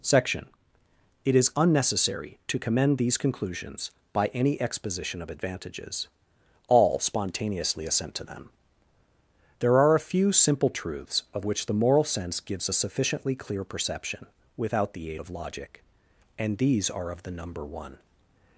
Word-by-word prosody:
Section, -, -, +3 dB, 0.8 s
It 135 Hz, -1 st, +3 dB
is 125 Hz, -1 st, +6 dB
unnecessary 150 Hz, -3 st, +2 dB
to -, -, -1 dB
commend 135 Hz, +5 st, +2 dB
these 120 Hz, 0 st, +2 dB
conclusions 105 Hz, -10 st, -4 dB, 0.2 s
by 105 Hz, 0 st, +2 dB
any 135 Hz, +3 st, +1 dB
exposition 95 Hz, -7 st, -4 dB
of 80 Hz, -, -11 dB
advantages. 95 Hz, 0 st, -7 dB, 0.6 s
All -, -, +6 dB
spontaneously 100 Hz, -5 st, -2 dB
assent 80 Hz, -, 0 dB
to -, -, -4 dB
them. -, -, -16 dB, 1.1 s
There 120 Hz, +1 st, +5 dB
are 145 Hz, +3 st, +8 dB
a 160 Hz, -, +5 dB
few 185 Hz, +6 st, +1 dB
simple 150 Hz, -7 st, +6 dB
truths -, -, -3 dB
of 100 Hz, -1 st, -5 dB
which 105 Hz, 0 st, -2 dB
the 115 Hz, -, -2 dB
moral 130 Hz, +8 st, +5 dB
sense 90 Hz, -, -2 dB
gives 95 Hz, -2 st, -4 dB
a 95 Hz, -, -3 dB
sufficiently 135 Hz, +7 st, 0 dB
clear 100 Hz, -6 st, -6 dB
perception 95 Hz, -, -5 dB, 0.3 s
without -, -, -1 dB
the 80 Hz, -1 st, -9 dB
aid 80 Hz, +1 st, -8 dB
of 90 Hz, -, -12 dB
logic; 90 Hz, -1 st, -11 dB, 0.5 s
and 110 Hz, -2 st, -3 dB
these 130 Hz, -8 st, +3 dB
are 90 Hz, -3 st, -7 dB
of 85 Hz, +1 st, -12 dB
the 90 Hz, -, -10 dB
number. 85 Hz, -3 st, -10 dB
one 75 Hz, -2 st, -13 dB
105 Hz, 150 wpm, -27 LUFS, 90-135 Hz, 1.1 s, are